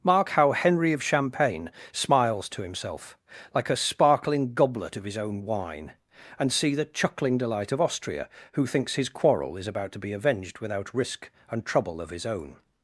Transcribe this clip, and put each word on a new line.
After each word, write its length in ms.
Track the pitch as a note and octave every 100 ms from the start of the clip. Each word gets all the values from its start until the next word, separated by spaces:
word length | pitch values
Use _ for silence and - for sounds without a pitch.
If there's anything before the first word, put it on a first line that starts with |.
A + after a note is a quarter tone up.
Mark 260 | F3+ F#3 F#3
how 220 | - D3
Henry 420 | B2+ F3+ F3 E3
of 100 | D3+
Champagne 640 | - D3 C#3 - C#3 D#2+ E2+ - -
smiles 580 | - - C3+ A#2 G#2+ -
to 140 | -
himself, 540 | F#2 F#2 G2+ D#2 - - _ - -
like 160 | C3+ -
a 60 |
sparkling 800 | C3 - - D3 D3 - D3 B2+
goblet 440 | A#2+ C3+ A#2 E2+ -
of 60 |
his 140 | G2+ G#2+
own 260 | G#2 G2+
wine; 500 | G2 G#2+ E2+ D2+ D2+ - _ - - -
and 120 | C3+
see 220 | - D3+
the 120 | C#3+
chuckling 520 | D3+ - D#3+ - C#3 B2+
delight 340 | A#2+ G#2 G2+
of 80 | C#3
Austria, 480 | E3+ - - D2 - - -
who 120 | -
thinks 300 | B2+ - B2+
his 140 | - B2+
quarrel 480 | - D#3+ G2+ C2+ F2+
is 100 | F#2+
about 260 | G2+ G2
to 60 | G#2
be 140 | G2+
avenged 480 | G2+ C#3+ G#2+ F#2 -
without 340 | A2 G2+ G2
risk 360 | B2 B2 - - _ _
and 160 | A#2 -
trouble 340 | C#3+ F#2+ D#2+
of 100 | D#2+
his 140 | F2
own. 320 | A#2 G#2 C#2+ C2 _ _